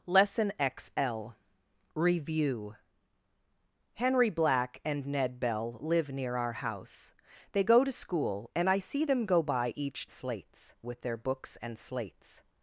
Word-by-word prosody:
LESSON 200 +3 +5
X 135 -2 +1
L. 115 -4 -2 0.6
REVIEW. 155 -10 0 1.2
Henry 250 -1 +3
Black 130 -7 +1
and 145 -2 -2
Ned 130 -3 -1
Bell 115 -1 -2
live 160 -1 +1
near 130 -2 -3
our 120 -1 -1
house. - - -5 0.4
They 200 - +3
go 230 +5 +8
to 270 - -1
school, 120 - -1
and 175 +2 +2
I 190 +1 +5
see 280 +10 +1
them 260 -6 +1
go 175 -3 +4
by 125 -5 0
each 140 -2 -3
slates - - -2
with 120 +1 -9
their 115 -2 -3
books 130 +3 -3
and 115 -1 -8
slates. 120 -4 -2
140 Hz, 145 wpm, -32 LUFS, 120-180 Hz, 1.2 s, go